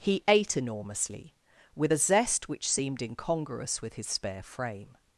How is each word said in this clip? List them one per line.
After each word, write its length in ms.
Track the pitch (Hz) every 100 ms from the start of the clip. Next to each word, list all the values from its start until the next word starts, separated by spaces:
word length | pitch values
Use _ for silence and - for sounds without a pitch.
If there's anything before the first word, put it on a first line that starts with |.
He 200 | - 196 -
ate 300 | 214 208 147
enormously, 760 | 123 107 101 104 - 104 - _ _ _ _
with 180 | - 151
a 60 | 156
zest 500 | - 196 240 - -
which 240 | 151 -
seemed 320 | - 135 131
incongruous 800 | 117 117 - 165 147 117 123 -
with 140 | 113
his 120 | - 107
spare 360 | - 101 95
frame. 480 | - - 123 101 101 - _